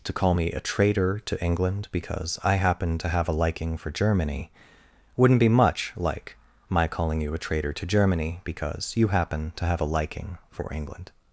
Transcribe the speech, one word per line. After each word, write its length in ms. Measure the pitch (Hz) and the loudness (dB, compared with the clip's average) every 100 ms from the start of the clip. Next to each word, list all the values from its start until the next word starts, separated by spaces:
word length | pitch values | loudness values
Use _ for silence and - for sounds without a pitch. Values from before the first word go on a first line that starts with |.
To 80 | - | -8
call 200 | - 95 | 0 2
me 220 | 87 85 | 2 0
a 80 | 90 | -4
traitor 600 | - - 101 104 92 104 | -6 2 2 4 0 -2
to 180 | - - | -6 -2
England 460 | 87 85 92 98 101 | 0 0 0 -2 -4
because 480 | 85 - 80 82 - | -6 -6 -8 -6 -4
I 120 | 95 | 0
happen 440 | 98 92 85 87 82 | 2 2 0 -2 -2
to 100 | 87 | 0
have 180 | 87 82 | 0 0
a 60 | |
liking 440 | 80 82 - 82 80 | 0 0 0 -6 -6
for 140 | 78 | -8
Germany 600 | 76 104 98 76 73 76 _ - _ _ _ _ - | 0 2 2 0 -4 -10 _ -20 _ _ _ _ 4
wouldn't 240 | 127 123 | 6 8
be 80 | 117 | 6
much 440 | 120 104 - - - | 6 6 2 -10 -4
like 400 | 85 - - - _ _ _ | -4 -4 -12 -20 _ _ _
my 180 | 90 80 | 0 0
calling 340 | - 82 78 | 0 0 0
you 140 | 76 | -2
a 40 | 80 | -4
traitor 340 | - 78 73 | -4 -2 -2
to 140 | 76 87 | -6 0
Germany 540 | 104 98 85 80 85 | 4 4 2 -2 -6
because 480 | - 80 76 - - | -10 -6 -6 -6 -6
you 140 | 113 107 | 0 2
happen 440 | 95 85 78 78 - | 2 0 -4 -6 -4
to 80 | |
have 160 | 85 87 | -2 0
a 40 | |
liking 520 | 76 78 78 - - 87 _ | 0 -2 -2 -6 -10 -12 _
for 220 | - - | -12 -8
England." 380 | 78 69 - 90 _ _ | -8 -8 -12 -16 _ _